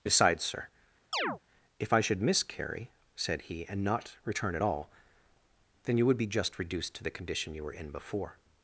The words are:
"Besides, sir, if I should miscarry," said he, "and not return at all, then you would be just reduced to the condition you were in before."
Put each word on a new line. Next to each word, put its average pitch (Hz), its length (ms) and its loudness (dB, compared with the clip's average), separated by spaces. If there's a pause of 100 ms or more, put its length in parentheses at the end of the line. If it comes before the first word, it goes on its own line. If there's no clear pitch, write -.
"Besides, 90 400 6
sir, - 260 -8 (1080)
if - 140 0
I 110 80 8
should 101 200 0
miscarry," - 680 -2 (240)
said - 280 -4
he, 82 260 -8
"and 98 160 -2
not 107 400 -2
return 101 320 -2
at 78 60 2
all, 80 300 0 (920)
then 120 140 2
you 120 80 6
would 131 120 6
be 113 100 0
just 101 320 -2
reduced 87 360 -6
to - 80 -14
the 82 80 -2
condition 80 420 -6
you 78 100 -8
were 76 100 -8
in 78 180 -10
before." - 480 -6 (240)